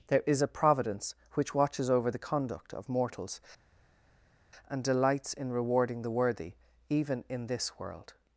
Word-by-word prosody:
There 135 - +4
is 145 -1 +3
a 145 - +5
Providence 125 -11 +2 0.2
which 145 0 -1
watches 140 -2 +2
over 125 -1 +4
the 125 - -7
conduct 135 -6 -4
of - - -10
mortals, 125 -1 -2 1.3
and 135 -2 -4
delights 135 +1 +2
in 130 -3 -5
rewarding 120 0 +1
the 120 - -4
worthy, 115 -8 0 0.3
even 145 -4 0
in 125 -2 -5
this 125 -1 -3
world. - - -11
125 Hz, 150 wpm, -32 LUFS, 120-140 Hz, 1.3 s, a